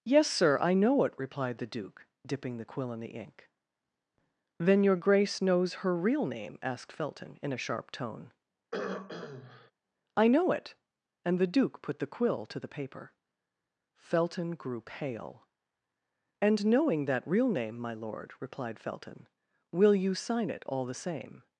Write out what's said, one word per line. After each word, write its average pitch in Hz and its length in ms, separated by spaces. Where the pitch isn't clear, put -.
"Yes, 294 220
sir, 147 320
I 175 140
know 214 300
it," 127 120
replied 131 440
the 120 80
duke, 101 400
dipping 127 320
the 113 80
quill 131 260
in 113 80
the 113 160
ink. 110 340
"Then 196 260
your 196 120
Grace 196 460
knows 180 440
her 180 100
real 220 300
name?" 120 360
asked 127 300
Felton, - 520
in 143 100
a 120 100
sharp - 280
tone. 117 400
"I 214 100
know 294 240
it"; - 240
and 180 140
the 185 80
duke 180 360
put - 180
the 135 100
quill 147 360
to - 120
the - 160
paper. 139 380
Felton 170 640
grew 123 260
pale. 110 680
"And 208 240
knowing 214 420
that 131 200
real 233 220
name, 120 280
my 120 160
Lord," 110 460
replied 120 400
Felton, - 480
"will 202 220
you 190 200
sign 233 340
it - 160
all 131 200
the 127 100
same?" 135 480